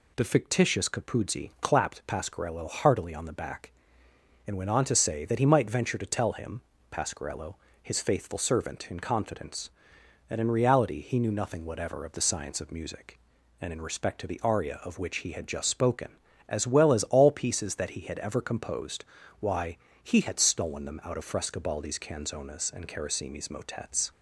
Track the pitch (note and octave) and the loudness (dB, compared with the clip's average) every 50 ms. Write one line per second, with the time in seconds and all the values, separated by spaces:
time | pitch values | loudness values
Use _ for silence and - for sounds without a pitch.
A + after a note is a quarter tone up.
0 | _ _ _ - A#2+ - - C3 - - - - F#3 - - G2+ - - - - | _ _ _ -2 -2 2 2 2 2 2 4 4 4 4 4 0 0 -2 -4 -6
1 | - - - B2 G2+ E2+ - - D2 - - _ - - D3 C3 G2+ - - - | -6 0 0 0 0 0 -4 -6 -6 -10 -8 _ 0 4 6 4 4 4 -4 -12
2 | _ - A2+ F#2+ - - - - E2+ E2+ E2 E2 D#2+ D#2 - - - D3+ B2 G#2 | _ -4 -4 -4 -4 -6 -6 -6 -6 -6 -6 -8 -8 -8 -8 6 6 6 6 6
3 | E2+ E2 D#2 D2+ E2 D#2+ E2 - E2 - - - - - _ _ _ _ _ - | 0 -6 -8 -8 -8 -8 -8 -8 -8 -8 -8 -10 -12 -20 _ _ _ _ _ -20
4 | _ _ _ _ _ _ _ _ _ - G2+ F#2 F#2 G2+ A2 B2+ C3+ - A#2+ - | _ _ _ _ _ _ _ _ _ -6 -4 -4 -2 2 2 2 4 4 2 2
5 | - - D#2 D2 D2+ - A#2 A2+ C3+ C#3 D#3 D3+ A#2 G#2 G#2+ B2+ A2+ - - G2 | 2 2 0 -4 -2 -2 2 4 6 8 8 6 6 2 -2 -2 -2 -2 -4 -6
6 | G2+ - - - A#2+ G#2 - - - - - A#2+ _ _ _ _ _ _ - - | -4 -2 0 2 2 0 0 -4 -8 -10 -10 -12 _ _ _ _ _ _ -8 -6
7 | D2+ - - - C2+ D2 D2 D2+ D#2 D#2 - _ _ _ _ _ _ - - - | -6 -6 -6 -6 -6 -6 -6 -6 -10 -10 -12 _ _ _ _ _ _ -6 -6 -2
8 | - - G2+ - - - F#2+ - - - C3 G#2+ - - - - - - - F2 | 2 0 0 0 -2 -6 -6 -4 0 2 2 2 2 -2 -8 -10 -10 -10 -8 -8
9 | - - B2 A2 G2 - - - - - - - - - _ _ _ - - - | -2 0 0 0 0 -4 -8 -12 -12 -12 -10 -12 -12 -12 _ _ _ -20 -20 -20
10 | - - _ _ _ _ - A2 A2+ A#2 A#2 A2+ A#2+ B2 C3+ C3+ A2 E2+ D2 D2 | -20 -20 _ _ _ _ -2 0 0 2 4 4 6 6 6 6 4 2 -2 -8
11 | C#2+ - - B2 A#2+ A2 G#2 G#2 G2 - - E2+ D#2+ D#2+ D#2+ E2 E2+ E2 - C#2+ | -4 -2 0 2 2 2 0 -2 -4 -4 -6 -8 -8 -8 -6 -6 -6 -6 -6 -8
12 | D2+ D2+ - - - - - E2 C#2+ C#2+ - - D2 - - E2 D#2 C#2 - - | -10 -8 -4 -2 0 0 0 -2 -6 -8 -8 -8 -8 -8 -8 -8 -8 -8 -10 -12
13 | - - - _ _ _ _ _ _ _ _ _ F#2 F2 E2 D#2+ D#2+ D#2+ - - | -16 -20 -20 _ _ _ _ _ _ _ _ _ -8 -6 -6 -6 -6 -8 -6 -2
14 | - G2+ - - - - F2+ - - A2+ A2 G#2 E2 C#2+ - - - F2+ E2+ - | -2 -2 -2 -4 -8 -8 -6 0 2 2 2 2 0 -2 -6 -6 -8 -10 -6 -6
15 | F2+ E2 - - - - - - - - - - - - - _ B2+ B2+ A#2+ - | -6 -4 -4 -6 -6 -6 -8 -8 -8 -6 -6 -2 -2 -2 2 _ 4 4 4 0
16 | - - - _ _ _ _ _ - - - G#2+ - B2 B2 D3 D#3+ D3+ B2+ G#2 | -8 -12 -14 _ _ _ _ _ -8 -4 -2 -2 0 4 6 8 8 8 6 4
17 | - - - C3 C#3 D3 C#3+ - - B2 G#2+ - A2 F#2+ - - F#2 - - F#2+ | 4 6 8 10 10 10 8 4 -2 -2 0 -2 -4 -4 -4 -4 -6 -6 -6 -10
18 | - - F2 - - G#2 G#2+ B2 - - A#2 G#2+ - - D#2+ A#1+ C2+ - - - | -8 -6 -6 -6 -6 -2 -2 -2 -2 -2 -4 -4 -2 -4 -4 -4 -6 -8 -10 -12
19 | - _ - - - - - _ - G2+ F#2 E2+ E2+ E2+ E2+ _ _ _ _ _ | -12 _ -20 -20 -20 -20 -12 _ -2 -2 0 0 -2 -4 -8 _ _ _ _ _
20 | _ - - A3 - - F2+ - - - - - F#2 D#2+ C#2+ C#2+ C#2+ D2 D2 D2+ | _ 2 4 4 4 2 0 2 2 2 2 2 -2 -4 -4 -6 -8 -8 -8 -8
21 | - F2 - D#2+ - - - F#2+ - - - F#2+ D#2+ E2+ D2+ D2+ D#2 D#2 D2+ - | -8 -6 -6 -6 -6 -2 -2 -2 -2 -2 -6 -4 -2 -2 -2 -2 -4 -6 -8 -8
22 | - - D#2+ D2+ D2 - - D2+ C#2 C#2 D2 D2 - - - - F2 E2 - - | -8 -10 -8 -6 -6 -6 -8 -8 -10 -12 -8 -6 -6 -6 -6 -8 -10 -8 -6 -6
23 | D2+ D2 - - D2+ C2+ C#2 C#2+ - - D2 C2+ - - - - - - - - | -4 -4 -4 -4 -6 -8 -8 -10 -10 -10 -10 -10 -10 -10 -12 -12 -12 -4 -4 -4
24 | - - _ _ | -4 -4 _ _